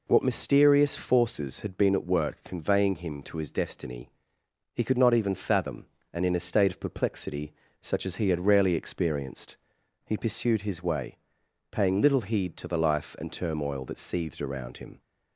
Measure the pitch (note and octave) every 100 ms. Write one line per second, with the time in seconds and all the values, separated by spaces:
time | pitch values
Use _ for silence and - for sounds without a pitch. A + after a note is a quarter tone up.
0 | - A2+ B2 - - C#3 D3 C#3+ C#3+ -
1 | - C3 A#2 - C#2 - G#2 - G2 F#2+
2 | F2 F2+ D2 - - F2+ D#2+ G2+ G2+ E2+
3 | E2+ C#2+ - D#2+ D2 - E2+ - C2 B1
4 | B1+ _ _ _ _ _ _ - A2+ B2
5 | B2+ A#2+ G2+ F#2+ - G2+ D2 A1+ G#1 _
6 | _ E2+ F2+ F2+ - A2 G2 - F#2 -
7 | A#2 - - C#2+ D2+ _ _ _ - F#2+
8 | F#2+ - G2+ F2 F#2+ G2+ F#2+ E2+ - -
9 | E2+ D2 C2+ - - - _ _ _ _
10 | _ G#2+ A2+ - A#2+ A2+ G#2 F2+ F2 D#2
11 | A#1 _ _ _ _ _ _ - F#2+ F#2+
12 | C#3 C#3 F#2+ G#2+ F#2 - - E2+ D#2+ D2+
13 | - - E2 - F2 D#2 C#2+ C#2 C2 C2+
14 | - F2+ D#2+ - C#2 C2+ B1 - A1 -
15 | _ _ _